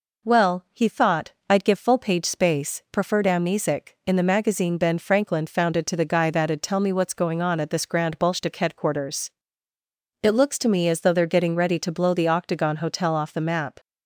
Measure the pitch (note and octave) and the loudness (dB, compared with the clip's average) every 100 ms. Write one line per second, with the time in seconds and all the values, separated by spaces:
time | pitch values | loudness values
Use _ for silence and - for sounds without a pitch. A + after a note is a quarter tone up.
0 | _ _ A3 A#3 F#3+ F3+ _ - A3+ - | _ _ 2 4 4 0 _ -2 -2 2
1 | A3+ E3 - _ _ G3+ - G3 - B3+ | 2 2 -4 _ _ 2 2 0 2 0
2 | - F3 - - F3+ D3 C#3+ - _ - | 2 -2 -2 0 0 0 -4 -10 _ -6
3 | F#3+ G#3 G3 F3+ F3 G#3 - C#3+ _ _ | 0 0 2 0 0 -2 -2 -4 _ _
4 | - F#3 F3+ G3+ G#3+ G3 F3 E3+ E3+ E3 | -2 0 2 2 0 -2 -2 0 0 0
5 | - G3+ G#3 D#3+ D#3 - E3+ E3+ D#3+ E3+ | 0 0 2 -4 -2 -2 0 -2 -2 -4
6 | D#3 E3+ D#3+ D#3+ D#3+ D3+ - G3 G3 F#3 | 0 0 0 0 -2 -4 -4 -2 0 -2
7 | F#3 - E3+ E3 F3+ E3 D3+ E3 - E3+ | -4 -2 -4 -2 -2 -2 -2 -4 -2 -2
8 | E3 D#3 F3 F#3 D#3+ - E3 - D#3+ D3 | -2 -2 -2 -2 -8 -4 -6 -2 -4 -2
9 | C#3 - - _ _ _ _ _ _ _ | -6 -8 -10 _ _ _ _ _ _ _
10 | _ _ G#3+ A3 C#4 - A#3+ F#3 E3+ E3 | _ _ 0 4 2 2 2 2 2 2
11 | F#3 F3 E3 F3+ E3+ E3 F3 E3 - E3 | 2 2 2 2 0 0 0 0 -2 -2
12 | F3+ F3 E3 E3 - E3 D#3 D#3 D#3+ - | 0 2 0 0 -2 -2 -2 -2 -4 -2
13 | F3 D#3+ D3+ E3 D#3+ E3 C#3 - _ _ | -2 -2 -4 -4 -2 -4 -6 -12 _ _